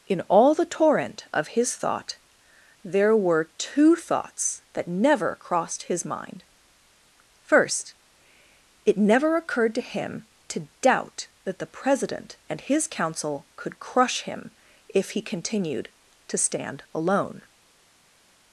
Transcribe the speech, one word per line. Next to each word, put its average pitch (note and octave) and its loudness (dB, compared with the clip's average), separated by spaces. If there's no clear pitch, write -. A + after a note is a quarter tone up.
In F3+ -2
all A#3+ 6
the E4 2
torrent C4+ 2
of D3+ -2
his A#3+ 0
thought - -6
there G3+ 2
were E3+ 2
two D#4 6
thoughts - -4
that - -4
never F#3 2
crossed - -4
his F3+ -4
mind. - -10
First, - 2
it G#3 4
never C4 4
occurred A#3 -2
to B3+ -2
him - -10
to D#3 -10
doubt - 0
that F#3+ -8
the - -8
President - -4
and - -8
his - -2
Council D#3+ -6
could - -10
crush - 0
him - -12
if G3 -2
he - -4
continued E3 -6
to - -6
stand C#3+ -4
alone. E3 -2